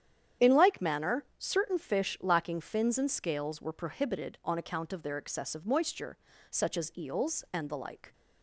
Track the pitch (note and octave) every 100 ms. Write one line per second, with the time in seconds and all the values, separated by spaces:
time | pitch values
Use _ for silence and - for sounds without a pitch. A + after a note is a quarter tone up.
0 | _ _ _ _ B3 C4+ F#4+ - F3 D3
1 | D#3 C4 - _ - F#4+ G#4 F#4 - G3
2 | G3 - F#3 F3 F3 E3+ - G#3+ A#3 A#3
3 | C4+ - F3 D3 D3 D3+ D#3 - D#3+ -
4 | B3+ E3+ C#3 - - E3+ - E3 E3 F3+
5 | D3 C#3+ - - C3+ D#3 F3+ D4 E4+ -
6 | C3+ - _ - - - - F3 D#3 -
7 | C#3+ D#3 D4+ - - E3+ D3 D3 - -
8 | - _ _ _